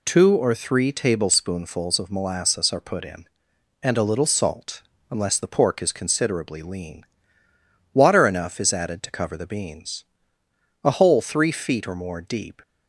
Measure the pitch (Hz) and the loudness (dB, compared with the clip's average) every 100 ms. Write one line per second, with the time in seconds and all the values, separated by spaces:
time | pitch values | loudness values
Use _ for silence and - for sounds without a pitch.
0 | - 170 190 196 123 117 - 127 131 - | 2 6 6 6 0 -2 -2 0 0 0
1 | 131 113 101 - - 87 87 95 87 - | 2 2 2 2 0 -6 -6 -6 -4 -4
2 | 90 98 95 92 87 - - 87 - 87 | -4 -4 -4 -2 -2 0 -2 -2 -6 -8
3 | 82 82 - _ _ _ _ _ 135 117 | -8 -16 -20 _ _ _ _ _ -2 2
4 | 107 110 151 - 90 - - - _ _ | 2 2 0 2 0 -2 -14 -16 _ _
5 | _ 117 101 - - - 107 - 87 - | _ -4 -2 -2 -2 2 2 2 -6 -6
6 | 92 - 117 87 78 78 80 95 82 76 | -4 -2 -2 -4 -8 -12 -10 -10 -12 -16
7 | _ _ _ _ _ _ _ _ _ 127 | _ _ _ _ _ _ _ _ _ 4
8 | 151 196 123 90 90 - 98 95 85 87 | 6 8 4 2 -6 -2 -2 -2 -6 -8
9 | - - 85 82 85 104 92 78 90 - | -10 -6 -6 -6 -8 -8 -10 -12 -12 -14
10 | _ _ _ _ _ _ _ _ 147 - | _ _ _ _ _ _ _ _ 0 6
11 | 185 135 - 151 160 - - 120 98 90 | 6 6 2 0 0 -2 -2 -2 -4 -8
12 | 90 85 87 117 80 - _ _ | -6 -8 -6 -8 -8 -16 _ _